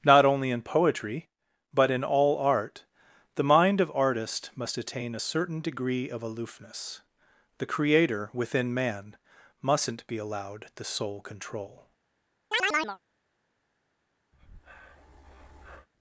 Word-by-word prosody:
Not 140 -1 +10
only 135 -1 +3
in 120 -1 -2
poetry, - - 0 0.4
but 135 -1 +5
in 130 0 -1
all 145 +2 +3
art, 140 0 0 0.5
the 150 - 0
mind 170 +8 +6
of 185 - +2
artist 130 -5 -1
must - - -5
attain 120 -2 -6
a - - -8
certain 160 +5 -2
degree 130 -5 -3
of 120 -1 -8
aloofness 115 0 -9 0.6
the - - -3
creator 150 -9 +2
within 125 0 -2
man 110 -5 -4 0.4
mustn't 130 -4 0
be 115 - -6
allowed 105 -1 -9
the - - -12
sole 100 -2 -4
control. 105 0 -12
125 Hz, 110 wpm, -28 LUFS, 110-140 Hz, 0.6 s, Not